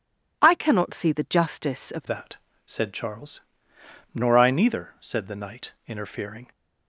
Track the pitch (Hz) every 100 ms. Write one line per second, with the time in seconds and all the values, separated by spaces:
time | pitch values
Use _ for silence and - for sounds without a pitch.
0 | _ _ _ _ 311 349 302 208 175 -
1 | 170 151 143 175 165 - 147 127 - -
2 | - 104 - - _ _ - - 104 -
3 | 110 107 147 - _ _ _ _ - -
4 | _ - 120 120 123 139 226 95 87 _
5 | - 117 98 101 101 117 - _ - 107
6 | 104 - 104 110 123 _ _ _